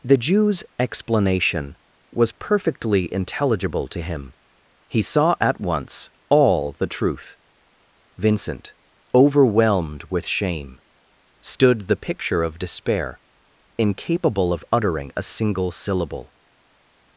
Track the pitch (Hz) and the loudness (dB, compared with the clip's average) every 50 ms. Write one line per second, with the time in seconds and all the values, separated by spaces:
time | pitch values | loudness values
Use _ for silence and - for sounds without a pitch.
0 | - 123 139 123 117 143 185 208 214 208 202 - - _ _ - 123 117 - - | 6 4 4 4 4 2 2 4 4 2 0 -2 -6 _ _ -4 -2 -2 -2 -8
1 | - - 113 107 101 98 95 90 - - - 80 71 69 78 _ _ _ _ _ | -4 0 2 2 4 2 2 2 0 0 -2 -2 -6 -6 -12 _ _ _ _ _
2 | _ _ - - 120 110 - _ - - 214 202 - - - _ - 113 104 95 | _ _ 0 0 0 0 0 _ -2 -2 -2 0 0 -2 -4 _ -2 0 0 0
3 | 90 - - 98 92 - - - 143 135 113 90 98 87 78 82 71 67 - 87 | 0 -2 -4 -4 -4 -4 -4 -2 0 0 0 0 -2 -4 -2 -4 -4 -4 -6 -8
4 | 82 85 82 71 69 67 - _ _ _ _ _ _ _ _ _ _ _ - 117 | -6 -6 -6 -8 -8 -12 -18 _ _ _ _ _ _ _ _ _ _ _ -2 0
5 | 104 - - 151 151 170 175 _ - 117 - - 104 90 82 73 67 - - - | 0 2 0 2 2 2 0 _ 0 -2 -2 -2 -2 -2 -2 -2 -2 -4 -4 -4
6 | - - _ _ _ _ 143 151 143 113 92 78 71 73 73 _ 98 87 - - | -4 -6 _ _ _ _ 4 6 6 4 4 2 0 -4 -4 _ -6 -6 -4 -2
7 | 113 90 73 - - - - _ _ _ _ _ _ _ _ _ _ _ _ _ | -2 -2 -2 -4 -10 -20 -20 _ _ _ _ _ _ _ _ _ _ _ _ _
8 | _ _ _ - 92 107 107 101 - - 69 62 - - - _ _ _ _ _ | _ _ _ -2 2 2 2 2 0 -4 -6 -8 -12 -20 -20 _ _ _ _ _
9 | _ _ - 123 139 147 135 147 139 120 101 110 113 113 104 92 85 76 76 73 | _ _ 4 6 6 6 6 6 4 6 6 4 4 4 2 2 0 -4 -6 -10
10 | - 73 92 87 - - - - 104 92 87 78 69 67 65 - _ _ _ _ | -8 -4 -4 -4 -2 -2 -4 -2 -2 -2 -4 -4 -8 -12 -16 -20 _ _ _ _
11 | _ _ _ _ _ _ _ _ - - - - 135 127 123 110 95 92 104 - | _ _ _ _ _ _ _ _ -6 -6 0 4 4 4 4 2 0 -2 -4 -2
12 | - - - - - - 101 85 82 82 78 82 90 87 - - _ - 110 90 | -2 -8 -8 -6 -4 -2 -2 0 -2 -2 -4 -6 -8 -8 -8 -6 _ -2 -2 -2
13 | 73 64 62 _ _ _ _ _ _ _ _ _ _ _ _ - 113 104 95 - | -2 -6 -10 _ _ _ _ _ _ _ _ _ _ _ _ 0 0 0 0 -2
14 | - - 165 170 - 147 104 98 92 90 90 85 - _ - 120 107 98 80 73 | -2 -4 -2 0 0 0 0 2 0 0 0 -2 -2 _ -2 0 0 0 -2 -2
15 | 69 69 - - 92 - - - 113 107 98 92 92 90 - - - - 98 92 | -6 -6 -6 -4 -4 -2 -2 -2 -2 -2 -2 -2 -4 -4 -4 -4 -4 -2 -2 -2
16 | 87 78 80 67 62 - _ _ _ _ _ _ _ _ _ _ _ _ _ _ | -2 -4 -6 -12 -12 -14 _ _ _ _ _ _ _ _ _ _ _ _ _ _
17 | _ _ _ | _ _ _